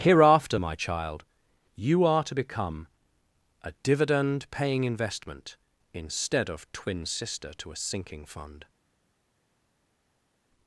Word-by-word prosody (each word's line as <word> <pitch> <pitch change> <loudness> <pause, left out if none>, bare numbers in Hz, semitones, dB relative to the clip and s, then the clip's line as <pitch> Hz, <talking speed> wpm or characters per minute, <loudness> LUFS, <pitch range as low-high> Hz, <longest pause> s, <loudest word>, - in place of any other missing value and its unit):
Hereafter, 155 -7 +8
my 85 -6 -2
child, 80 -3 -5 0.5
you 165 - +3
are 160 -1 +5
to 150 - -8
become 85 - -5 0.8
a - - -9
dividend 140 -1 +2
paying 135 -2 -1
investment 105 - -6 0.4
instead 80 -3 -2
of - - -11
twin 90 -5 -7
sister 85 - -5
to - - -11
a - - -15
sinking 85 -6 -6
fund." 75 -1 -16
115 Hz, 105 wpm, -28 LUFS, -, 0.8 s, Hereafter